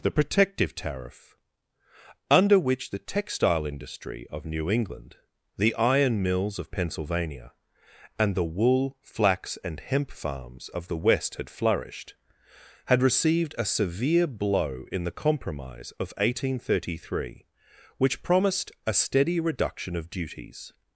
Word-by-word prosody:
The - - +1
protective 195 +7 +2
tariff, 65 -2 -9 1.0
under 200 +2 +8
which 130 -7 0
the 100 - -5
textile 100 - 0
industry 70 -4 -9
of 75 +1 -8
New 80 0 -4
England, 105 - -2 0.4
the 110 +3 +3
iron 120 -2 +3
mills 95 +2 0
of - - -8
Pennsylvania, 80 -5 -4 0.7
and 105 -2 +2
the 90 -3 -1
wool, 130 +8 +2
flax, 100 -7 0
and 85 -4 -6
hemp 140 +1 -1
farms 65 -4 -8
of 90 0 -7
the 85 - -3
West 80 - +3
had - - -8
flourished, - - -2 0.7
had 125 0 +5
received 160 +5 +4
a 115 - -1
severe 115 - +2
blow 100 - -2
in 95 -2 -3
the 85 - -5
compromise 70 - -3
of - - -5
eighteen 130 +2 0
thirty 85 -8 -2
three - - -6 0.5
which 135 0 +1
promised 190 +2 +2 0.2
a 110 - +1
steady 140 - +4
reduction 160 - -2
of 85 -1 -6
duties. 85 -4 -9
100 Hz, 135 wpm, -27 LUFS, 80-135 Hz, 1.0 s, under